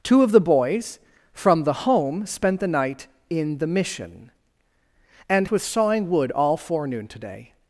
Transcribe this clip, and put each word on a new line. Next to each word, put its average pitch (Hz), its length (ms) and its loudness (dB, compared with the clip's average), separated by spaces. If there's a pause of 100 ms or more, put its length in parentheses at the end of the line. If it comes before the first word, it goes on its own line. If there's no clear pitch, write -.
Two 262 200 6
of 233 80 2
the 214 100 8
boys 160 580 0 (340)
from 165 300 2
the 143 100 0
Home 185 520 0
spent 190 340 -2
the 202 80 -2
night 135 400 -4 (220)
in 151 300 -4
the 156 80 -2
Mission, 127 640 -6 (960)
and 196 220 2
with 202 140 0
sawing 214 460 0
wood 143 240 0
all 147 240 0
forenoon 139 500 -6
today. 107 460 -16 (160)